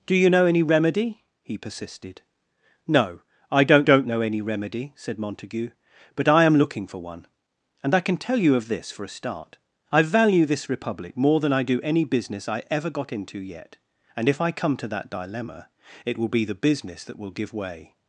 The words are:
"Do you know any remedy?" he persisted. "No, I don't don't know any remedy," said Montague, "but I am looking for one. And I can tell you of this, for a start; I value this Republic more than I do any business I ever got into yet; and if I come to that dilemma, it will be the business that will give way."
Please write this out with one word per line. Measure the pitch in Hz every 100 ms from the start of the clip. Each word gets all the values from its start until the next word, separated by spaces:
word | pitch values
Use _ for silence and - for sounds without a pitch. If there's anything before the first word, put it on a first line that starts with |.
| -
"Do |
you | 185 185
know | 180 180
any | 170
remedy?" | 160 156 160 196 233 214 _ _
he | - 104
persisted. | 107 - 104 - 95 - _ _ _ _ _ _ -
"No, | 151 101 87 _ _ _
I | 139
don't | 139 147
don't | 147 135 120
know | 117
any | 113 107
remedy," | 107 107 101 117 143 _
said | - 104
Montague, | 104 101 101 113 117 _ _ _ -
"but | - 147
I | 156
am | 165 151
looking | 143 113 92
for | 95
one. | 87 85 85 _ _ _ _ _
And | 139
I | 180
can | 180 180
tell | - 254
you | 170 127
of | 113
this, | 95 -
for | - 98
a | -
start; | 127 87 78 - _ _ _
I | 151
value | 160 220 220 185
this | 151 143 -
Republic | 127 127 95 90 127
more | 139 156
than | 147
I | 135
do | 131 123
any | 147 165
business | 147 127 - 101 -
I | 110 -
ever | 151 160
got | 143 135
into | 113 92 104
yet; | 95 82 - - _ _ _
and | - 117
if | 143
I | 170
come | 165 165 131
to | 113
that | 104 -
dilemma, | 95 92 113 117 78 - _ _ -
it | - 117
will | 113
be | 117
the | 110
business | 98 147 143 95 85 -
that | -
will | 101
give | 90 107
way." | 107 95 85 80 _